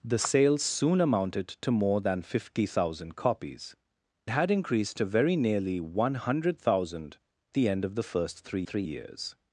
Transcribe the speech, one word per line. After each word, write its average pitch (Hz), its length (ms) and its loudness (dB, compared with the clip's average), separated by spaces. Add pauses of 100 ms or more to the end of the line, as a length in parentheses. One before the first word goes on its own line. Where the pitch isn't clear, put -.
The 117 140 0
sales 143 460 4
soon 170 360 2
amounted 101 480 2 (140)
to - 80 -2
more 104 320 4
than 95 220 0
fifty - 420 -2
thousand 82 500 -2
copies, - 600 -4 (560)
had 160 200 0
increased 127 460 0
to 113 80 0
very 123 320 2
nearly 101 420 0
one 98 360 0
hundred 151 440 -2
thousand 85 580 -2 (360)
the 127 160 2
end 95 160 0
of 98 100 -4
the 110 80 -2
first - 420 -4
three 95 220 -4
three 104 160 -4
years. - 540 -10 (160)